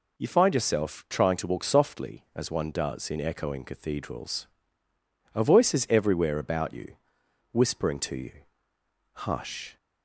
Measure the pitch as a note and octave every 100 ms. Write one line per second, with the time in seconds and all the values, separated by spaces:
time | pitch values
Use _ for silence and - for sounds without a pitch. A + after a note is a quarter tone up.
0 | _ _ B2+ F3 F#3+ C#3 - D2+ D#2 -
1 | - - G2 F#2 F2 F2+ - C#3 C#3+ -
2 | A#1 G#1+ _ - D#2 D#2+ D#2 E2 D2+ A#1+
3 | - D2+ D2+ - D2 C#2 B1+ C#2+ D#2 D2
4 | - A#1+ B1 - - _ _ _ _ _
5 | _ _ _ - A2+ G3+ B3 C#3 - A2
6 | G2+ F2 E2 D2+ D2 D#2+ D#2+ A#1+ - -
7 | _ _ _ _ _ A#2 B2 - E2+ C#2+
8 | - C2+ B1+ D2+ _ _ _ _ _ _
9 | _ - - D2+ - - - _ _ _